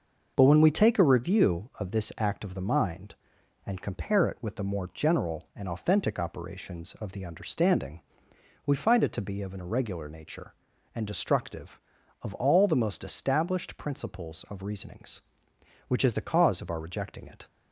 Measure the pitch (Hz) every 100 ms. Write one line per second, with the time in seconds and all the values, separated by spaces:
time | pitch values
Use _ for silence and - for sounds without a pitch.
0 | _ _ _ - 135 151 156 147 220 226
1 | 151 127 131 220 120 85 107 - 92 110
2 | - - 107 98 95 92 95 143 101 85
3 | 95 - _ _ _ _ - 98 - 95
4 | - 208 123 - 110 - 98 101 92 -
5 | 151 165 87 80 - - 98 85 - 202
6 | - - 87 87 85 92 - 85 82 -
7 | 101 98 90 80 - - 180 143 69 78
8 | _ _ _ _ _ _ - 139 - 240
9 | 139 - 98 98 98 95 90 117 113 87
10 | 76 80 78 - - _ _ _ _ 117
11 | 104 98 - 139 - 80 73 - _ _
12 | _ _ 107 - 131 170 196 139 110 -
13 | 92 - - 139 170 180 - - 147 135
14 | 107 - 82 80 - 98 98 104 87 82
15 | - - _ _ _ _ _ _ _ 127
16 | 123 107 - 165 156 92 90 82 82 104
17 | 98 - 73 - - _ _